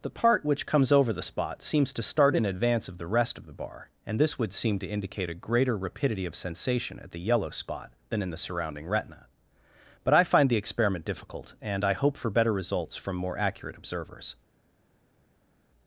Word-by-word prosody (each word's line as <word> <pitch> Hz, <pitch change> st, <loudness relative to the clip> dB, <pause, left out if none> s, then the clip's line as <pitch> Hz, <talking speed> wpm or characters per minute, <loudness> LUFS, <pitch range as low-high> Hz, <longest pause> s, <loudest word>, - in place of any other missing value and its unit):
The -, -, -6 dB
part 235 Hz, -5 st, +3 dB
which 145 Hz, -1 st, 0 dB
comes 145 Hz, -3 st, +3 dB
over 140 Hz, -5 st, +5 dB
the -, -, -7 dB
spot -, -, -2 dB
seems 140 Hz, -3 st, +2 dB
to 115 Hz, -, -3 dB
start 140 Hz, +4 st, +4 dB
in -, -, +2 dB
advance 115 Hz, +3 st, 0 dB
of 90 Hz, -, -13 dB
the 85 Hz, -, -9 dB
rest 115 Hz, +6 st, +1 dB
of -, -, -16 dB
the -, -, -17 dB
bar, -, -, -12 dB
and 110 Hz, -, -4 dB
this 150 Hz, -1 st, +4 dB
would 110 Hz, -5 st, -1 dB
seem 100 Hz, +1 st, +2 dB
to 95 Hz, -, -7 dB
indicate 100 Hz, -3 st, -5 dB
a 85 Hz, -, -7 dB
greater 120 Hz, +6 st, 0 dB
rapidity 95 Hz, +2 st, -3 dB
of 85 Hz, -, -7 dB
sensation 120 Hz, +8 st, +1 dB
at 95 Hz, -, -17 dB
the 85 Hz, -, -9 dB
yellow 110 Hz, +3 st, 0 dB
spot -, -, -3 dB, 0.2 s
than 110 Hz, -2 st, -2 dB
in 95 Hz, -, -4 dB
the 80 Hz, -, -7 dB
surrounding 80 Hz, -3 st, -1 dB
retina. 105 Hz, -8 st, -3 dB, 0.8 s
But -, -, +4 dB
I 180 Hz, -, +8 dB
find 145 Hz, -5 st, +5 dB
the 120 Hz, -, +2 dB
experiment 100 Hz, -4 st, +1 dB
difficult, -, -, -8 dB
and 100 Hz, -2 st, -4 dB
I 100 Hz, -, +3 dB
hope 145 Hz, 0 st, 0 dB
for 115 Hz, -, -4 dB
better 115 Hz, +1 st, +2 dB
results 95 Hz, -3 st, -2 dB
from 95 Hz, -2 st, -5 dB
more 90 Hz, 0 st, -5 dB
accurate -, -, -3 dB
observers. -, -, -5 dB
110 Hz, 205 wpm, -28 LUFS, 95-125 Hz, 0.8 s, I